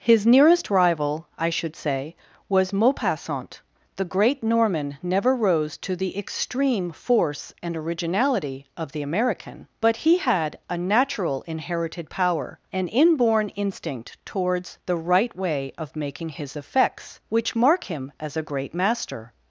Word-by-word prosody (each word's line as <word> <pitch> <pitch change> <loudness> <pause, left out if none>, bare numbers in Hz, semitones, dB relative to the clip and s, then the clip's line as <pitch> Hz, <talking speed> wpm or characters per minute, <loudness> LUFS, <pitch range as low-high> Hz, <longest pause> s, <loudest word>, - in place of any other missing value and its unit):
His 225 -2 +5
nearest 290 +6 +7
rival, 165 -4 +2
I 165 +1 0
should 165 -1 -3
say, 145 +2 -3 0.3
was 190 0 +2
Maupassant. 230 +7 0 0.4
The 195 - -1
great 210 +10 +2
Norman 210 -11 +1
never 195 +9 +2
rose 170 - +1
to 185 - -4
the 190 +1 -4
extreme 225 -2 -1
force 165 -4 0
and 170 -1 -4
originality 170 - -1
of 160 -4 -7
the 150 - -3
American, 200 - -2
but 225 0 +3
he 330 +3 +4
had 165 - 0
a 175 - -3
natural 195 - +1
inherited 165 +1 -5
power, 180 -3 -1
an 185 -1 -1
inborn 235 - +4
instinct 170 - -5
towards 180 -2 -2
the 180 -1 +1
right 180 +8 +2
way 150 -8 -2
of 155 -3 -8
making 150 +1 -5
his 145 -1 -8
effects, 150 - -1
which 230 +1 0
mark 280 +10 +4
him 140 -6 -6
as 155 -1 -7
a 160 - -1
great 140 -2 -5
master. 175 - -2
180 Hz, 145 wpm, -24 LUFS, 155-225 Hz, 0.4 s, nearest